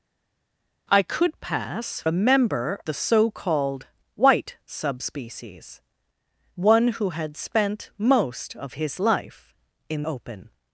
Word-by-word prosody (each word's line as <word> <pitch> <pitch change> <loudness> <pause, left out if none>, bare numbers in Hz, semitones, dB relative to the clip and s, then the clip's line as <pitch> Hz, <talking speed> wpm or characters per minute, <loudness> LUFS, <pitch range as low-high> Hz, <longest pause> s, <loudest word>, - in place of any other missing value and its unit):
I 200 0 +7
could 335 - -1
pass 235 - -4
a 160 - +2
member 220 +1 +2
the 155 - -4
so 220 +8 +3
called 140 -9 -2 0.3
"white" - - +4
subspecies, 120 - -7 0.7
one 225 +6 +5
who 215 -5 -2
had 155 -2 -6
spent 210 +3 -2
most 215 - +1
of 140 -1 -10
his 155 +2 -4
life 220 +2 -1 0.3
in 155 -1 -3
open. 120 -10 -8
170 Hz, 110 wpm, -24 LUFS, 140-220 Hz, 0.7 s, I